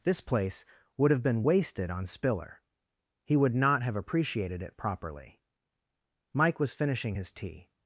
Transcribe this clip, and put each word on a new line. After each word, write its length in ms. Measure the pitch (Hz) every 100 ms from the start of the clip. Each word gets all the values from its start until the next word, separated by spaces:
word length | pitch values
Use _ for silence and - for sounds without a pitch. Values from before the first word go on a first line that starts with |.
This 180 | - 180
place 440 | - 120 95 - - - _ -
would 140 | 147
have 120 | 139
been 220 | 123 113
wasted 460 | 120 185 170 - 90
on 140 | 87
Spiller; 560 | 87 - - 98 78 - _ _ _ _ _ _
he 120 | _ 147
would 180 | 135
not 280 | 120 139 139
have 120 | 123
appreciated 680 | 104 - 165 160 117 92 90
it 160 | 87 -
properly." 640 | 110 92 82 71 65 _ _ _ _ _ _ _ _ _ _
Mike 260 | 135 165 -
was 140 | 139
finishing 420 | - 147 127 117
his 180 | 98 92
tea. 380 | - 95 80 - _